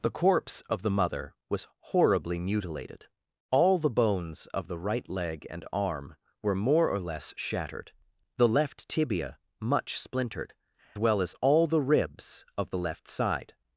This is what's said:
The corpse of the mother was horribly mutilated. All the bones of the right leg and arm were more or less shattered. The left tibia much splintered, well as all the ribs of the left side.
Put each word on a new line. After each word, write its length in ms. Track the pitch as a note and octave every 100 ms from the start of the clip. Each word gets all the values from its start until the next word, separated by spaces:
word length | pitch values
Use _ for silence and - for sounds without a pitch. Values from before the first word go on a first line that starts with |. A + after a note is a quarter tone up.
The 100 | A#2
corpse 500 | - F3+ F3+ - -
of 200 | - G2
the 80 | G2+
mother 460 | G2 F2 C#2+ C#2 _ _
was 200 | G2 - _ -
horribly 480 | F3+ D3 F#2+ E2+ F2
mutilated. 640 | F2+ G#2 F#2+ D2 - - - _ _ _ _
All 260 | C3 F3+ F#3
the 200 | D3 A#2
bones 500 | A2+ F#2+ E2 D#2+ -
of 200 | F#2+ E2+
the 120 | E2+
right 280 | G2 A#2 -
leg 380 | F#2 F2 D#2+ -
and 160 | E2+ -
arm 440 | G2+ G2 D2+ C#2 D2+ _ _
were 140 | G#2
more 340 | F#2+ A2+ D#3+ E3
or 100 | G2
less 360 | F2 D#2 - -
shattered. 540 | - G2+ D#2+ - - _ _ _ _ -
The 100 | A#2+
left 420 | A#2+ D3+ - -
tibia 480 | - C#3+ F#2 C2+ - _ _
much 400 | A2 C#3 - -
splintered, 560 | - B2+ B2 F2+ - - _ _ _ G2+
well 240 | A2+ G#2
as 140 | F2+ -
all 260 | C3+ D#3 E3
the 140 | D#3+
ribs 640 | C3+ D3 B2 - - - - -
of 140 | G2
the 80 | F#2
left 300 | F2 D#2+ -
side. 460 | - A2 D2+ - _ _